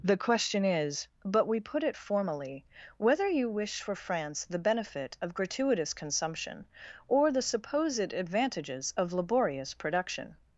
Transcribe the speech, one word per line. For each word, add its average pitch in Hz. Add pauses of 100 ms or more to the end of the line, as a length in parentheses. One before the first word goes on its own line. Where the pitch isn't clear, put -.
The 190
question 214
is, 151 (160)
but 202
we 226
put 294
it 302
formally, 147 (340)
whether 311
you 262
wish 208
for 202
France 151
the 175
benefit 202
of 175
gratuitous 196
consumption, - (420)
or 285
the 262
supposed 247
advantages 170
of 175
laborious 180
production. - (220)